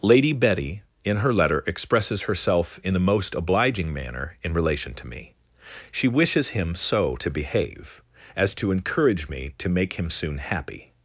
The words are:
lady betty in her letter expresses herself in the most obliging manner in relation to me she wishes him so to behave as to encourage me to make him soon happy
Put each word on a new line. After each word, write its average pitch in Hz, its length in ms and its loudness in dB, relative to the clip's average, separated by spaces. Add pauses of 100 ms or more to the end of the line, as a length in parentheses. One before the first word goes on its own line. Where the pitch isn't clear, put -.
lady 131 300 6
betty 98 480 0 (240)
in 104 120 0
her 120 140 0
letter 80 360 2
expresses 107 560 0
herself 90 600 0
in 95 120 0
the 90 80 2
most 98 340 2
obliging 92 580 0
manner 64 480 -10
in 85 120 -4
relation 80 400 0
to - 120 -12
me - 280 -14 (580)
she - 160 0
wishes 143 420 2
him 85 240 -2
so 87 440 0
to 67 160 -4
behave 71 720 -6 (340)
as 98 180 0
to 98 180 0
encourage 95 580 2
me 65 260 -8
to - 140 -4
make 92 240 0
him 85 160 -4
soon 76 260 -2
happy - 560 -8 (120)